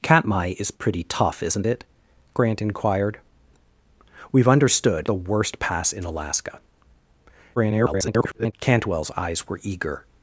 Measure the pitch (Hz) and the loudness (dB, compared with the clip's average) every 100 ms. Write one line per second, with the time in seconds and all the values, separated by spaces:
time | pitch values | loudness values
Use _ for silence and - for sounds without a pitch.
0 | - 160 110 95 87 92 101 - - 87 | 6 4 4 -2 -2 -6 -8 -4 -4 -4
1 | - - 92 - 85 104 104 123 - _ | -6 0 0 0 -4 -2 -2 -4 -8 _
2 | _ _ _ - 117 107 107 104 110 98 | _ _ _ 0 0 0 -4 -2 0 0
3 | 101 107 _ _ _ _ _ _ _ _ | -2 -6 _ _ _ _ _ _ _ _
4 | _ - - 135 123 139 135 - 120 80 | _ -20 2 4 6 6 4 2 0 0
5 | 95 98 90 107 107 - - 87 87 101 | -2 -4 -2 -2 -2 -4 -4 -2 -4 -4
6 | 87 80 76 - - - _ _ _ _ | -8 -6 -4 -6 -6 -16 _ _ _ _
7 | _ _ _ _ _ 123 110 107 120 98 | _ _ _ _ _ 0 2 2 2 2
8 | 101 - - - 113 - - 120 110 82 | 0 0 0 -2 -6 -2 2 2 2 -2
9 | 76 - 87 82 - 90 104 90 80 69 | -4 -4 -4 -4 -6 -8 -6 -6 -6 -8
10 | - _ | -14 _